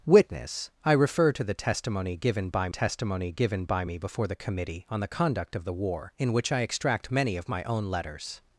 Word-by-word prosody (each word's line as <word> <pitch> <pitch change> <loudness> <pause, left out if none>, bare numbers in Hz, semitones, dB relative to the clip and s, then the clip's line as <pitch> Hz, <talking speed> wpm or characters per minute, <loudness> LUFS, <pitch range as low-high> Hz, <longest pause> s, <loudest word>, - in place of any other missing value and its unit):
Witness. 200 +3 +6
I 155 - +8
refer 145 +2 +6
to - - -3
the 100 - -2
testimony 95 0 -2
given 100 0 0
by 95 0 -1
testimony 95 -1 -2
given 100 0 0
by 90 0 -1
me 85 0 -6
before - - -3
the - - -5
Committee 90 -2 -6
on 110 - -3
the 100 - -2
Conduct 140 - -1
of - - -4
the 90 +1 -5
War, 90 0 -4
in 125 -4 +1
which 120 +3 +2
I 130 -4 +2
extract 115 +1 0
many 130 -7 +2
of 85 - -8
my 90 - -3
own 110 -4 -2
letters. 80 -5 -6
100 Hz, 210 wpm, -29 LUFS, 90-125 Hz, -, I